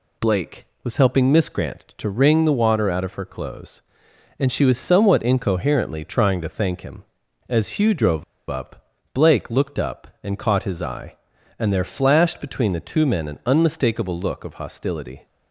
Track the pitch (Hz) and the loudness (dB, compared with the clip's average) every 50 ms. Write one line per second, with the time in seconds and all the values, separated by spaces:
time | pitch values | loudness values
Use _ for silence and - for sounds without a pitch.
0 | _ _ _ _ - 113 107 98 82 - - - - _ _ _ _ 120 - - | _ _ _ _ 0 0 0 0 -2 -6 -12 -20 -20 _ _ _ _ -6 2 4
1 | 135 127 - 139 127 131 143 165 156 - - - 85 73 - - - - _ - | 2 4 4 2 2 4 4 2 2 0 -4 -4 -4 -4 -6 -10 -18 -20 _ -8
2 | - 107 98 113 135 147 156 160 160 160 147 120 117 110 110 107 107 98 87 92 | -8 -6 0 2 2 4 4 4 2 2 2 2 2 2 2 0 0 0 0 -2
3 | 92 90 - - 95 _ - - 78 65 55 55 - - - - _ _ _ _ | -4 -4 -6 -8 -10 _ -8 -8 -8 -8 -8 -12 -14 -18 -20 -20 _ _ _ _
4 | _ _ _ _ _ _ _ _ 143 131 - - 147 127 127 - - - 175 190 | _ _ _ _ _ _ _ _ -2 -2 2 4 4 4 4 2 2 2 4 4
5 | 226 214 156 117 - 120 131 131 - 107 95 87 92 143 147 131 82 - 76 80 | 6 4 4 2 2 0 0 0 0 0 -2 0 0 0 0 0 0 -2 -4 -8
6 | 78 - - - 110 101 95 90 80 78 - - 104 92 90 - - 76 64 - | -8 -4 0 0 2 2 0 -2 -4 -6 -4 -2 -2 -2 -2 -4 -8 -14 -14 -16
7 | - _ _ _ _ _ _ _ _ - 123 113 104 - - - 208 220 208 139 | -20 _ _ _ _ _ _ _ _ -2 -2 0 0 -2 -2 0 2 2 2 2
8 | 120 92 82 76 73 _ _ _ _ - 69 65 65 _ - - _ _ _ _ | 2 2 2 0 -6 _ _ _ _ -8 -8 -8 -8 _ -16 -20 _ _ _ _
9 | _ _ _ 131 151 165 143 110 - - 117 127 143 - - - 80 65 58 - | _ _ _ 2 4 4 4 2 0 -2 -2 -2 -2 -2 -4 -4 -4 -4 -6 -10
10 | - - _ _ - 101 98 - - 113 101 95 - 101 90 82 90 65 62 53 | -16 -20 _ _ -8 -8 -8 -4 0 0 0 0 0 -4 -4 -4 -6 -6 -6 -8
11 | 55 - - _ _ _ _ _ _ _ _ _ 117 104 98 92 90 - - - | -12 -16 -18 _ _ _ _ _ _ _ _ _ -2 0 0 0 -2 -4 -4 0
12 | 135 135 147 156 175 175 - - - - - - 123 101 90 82 - - - 156 | 2 2 4 4 2 2 -2 -8 -12 -10 -4 -2 0 0 0 -2 -6 -2 0 0
13 | 156 143 104 85 78 76 73 - _ 120 135 160 165 156 - - - 117 110 - | 2 2 0 0 -2 -6 -8 -6 _ 2 2 4 2 2 0 0 -2 0 0 -2
14 | 101 92 87 87 92 90 73 - - 85 - - 73 73 - - - 95 87 78 | -4 -4 -4 -4 -4 -4 -4 -4 -10 -14 -10 -10 -10 -10 -10 -8 -6 -4 -4 -4
15 | 69 64 65 - - _ _ _ _ _ | -6 -10 -14 -16 -18 _ _ _ _ _